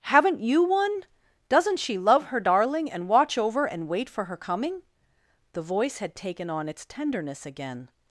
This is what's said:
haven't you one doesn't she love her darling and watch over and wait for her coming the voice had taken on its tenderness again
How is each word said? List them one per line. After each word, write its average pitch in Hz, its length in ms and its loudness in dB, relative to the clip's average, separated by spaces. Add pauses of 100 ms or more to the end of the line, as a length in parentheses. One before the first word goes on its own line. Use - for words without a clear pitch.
haven't 302 340 6
you 254 240 2
one 392 400 0 (440)
doesn't 359 300 4
she 208 200 -4
love 233 280 6
her 262 140 -4
darling 233 520 2
and 175 160 -8
watch 254 300 4
over 233 280 0
and 165 220 -6
wait 190 220 -4
for 202 160 -6
her 175 120 -10
coming 294 440 -6 (720)
the 170 80 -6
voice 190 380 -2
had 190 160 -10
taken 175 340 -8
on 156 180 -6
its - 180 -12
tenderness 202 600 -6
again 131 440 -12 (200)